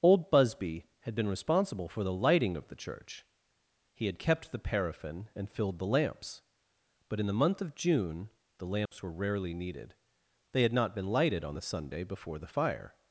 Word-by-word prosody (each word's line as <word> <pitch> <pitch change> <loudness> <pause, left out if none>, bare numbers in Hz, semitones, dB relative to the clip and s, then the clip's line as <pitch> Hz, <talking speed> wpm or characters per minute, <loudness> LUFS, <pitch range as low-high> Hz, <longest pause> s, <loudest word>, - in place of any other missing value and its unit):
Old 175 -2 +8
Busby 110 - +4 0.2
had 115 - -6
been 110 0 0
responsible 105 - +1
for 105 - -4
the 95 -1 -1
lighting 95 - +4
of 75 - -12
the - - -12
church. - - -11 0.7
He 110 - -2
had 95 -3 -4
kept 160 -3 +1
the 120 - -4
paraffin 90 -1 -3
and 100 0 -7
filled 95 -6 -2
the - - -3
lamps. - - 0 0.7
But 105 - -3
in 105 - +1
the 100 - 0
month 180 - +3
of 165 -7 -5
June 100 - +1 0.3
the 90 - -8
lamps 105 +2 -3
were 95 - -6
rarely 95 0 -2
needed. 90 +1 -8 0.6
They 130 - +5
had 115 0 +4
not 115 -5 +2
been 95 -2 -4
lighted 85 -5 +3
on 75 0 -6
the 80 - -8
Sunday 75 0 -5
before 90 -4 -8
the - - -11
fire. - - -2
100 Hz, 190 wpm, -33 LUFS, 90-120 Hz, 0.7 s, Old